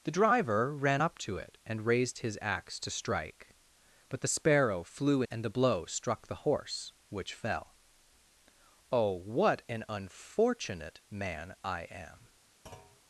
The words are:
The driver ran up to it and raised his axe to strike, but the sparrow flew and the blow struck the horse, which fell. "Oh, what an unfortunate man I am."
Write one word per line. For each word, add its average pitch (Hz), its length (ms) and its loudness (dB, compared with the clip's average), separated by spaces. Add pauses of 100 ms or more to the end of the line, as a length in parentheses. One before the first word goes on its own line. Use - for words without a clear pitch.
The - 80 -2
driver 151 640 4
ran 139 280 2
up 165 180 0
to 95 200 -6
it - 280 -12
and 110 200 -4
raised 123 320 4
his 110 220 -4
axe 98 400 -4
to 104 100 -6
strike, - 580 -4 (600)
but 135 120 -6
the - 80 -2
sparrow 131 560 4
flew 139 460 2
and 117 140 -6
the 117 60 -2
blow 120 340 2
struck - 440 -4
the - 160 -8
horse, - 500 -2 (160)
which 95 240 -6
fell. - 420 -6 (1160)
"Oh, 107 180 4
what 117 560 0
an 113 220 -6
unfortunate 101 1200 -4
man 92 440 -6 (120)
I 87 160 -4 (100)
am." 90 380 -16 (800)